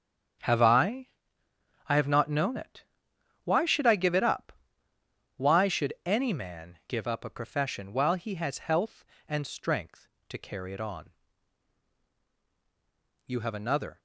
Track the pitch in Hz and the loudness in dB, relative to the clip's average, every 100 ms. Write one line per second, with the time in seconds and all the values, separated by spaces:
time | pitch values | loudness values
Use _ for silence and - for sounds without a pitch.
0 | _ _ _ _ - 117 117 120 170 254 | _ _ _ _ 0 6 6 6 4 -4
1 | 262 _ _ _ _ _ _ _ - 147 | -14 _ _ _ _ _ _ _ 0 0
2 | 139 147 147 147 185 269 - - _ _ | 4 2 2 0 -2 -4 -10 -18 _ _
3 | _ _ _ _ - 220 349 - 247 208 | _ _ _ _ 0 0 2 2 4 4
4 | 180 175 233 - - - _ _ _ _ | 2 2 0 -2 -6 -20 _ _ _ _
5 | _ _ _ - 135 165 196 - 139 - | _ _ _ 0 4 4 4 0 -4 -4
6 | 170 220 262 147 92 85 85 85 - 117 | -2 0 0 -2 -6 -10 -14 -18 -6 -4
7 | 110 113 113 - 117 147 139 - 98 117 | -2 -4 -6 -8 -6 -4 -4 -6 -4 0
8 | 147 180 220 175 156 - - 165 226 - | 0 0 -4 -4 -4 -6 0 0 0 -10
9 | _ _ _ 151 143 - - 131 85 - | _ _ _ -4 -4 -6 -2 -2 -4 -20
10 | _ _ _ - - 98 92 98 110 87 | _ _ _ -12 -8 -8 -6 -6 -6 -8
11 | 82 _ _ _ _ _ _ _ _ _ | -14 _ _ _ _ _ _ _ _ _
12 | _ _ _ _ _ _ _ _ _ _ | _ _ _ _ _ _ _ _ _ _
13 | _ _ - 123 113 104 107 143 95 - | _ _ -8 -4 -4 -4 -2 -2 -4 -10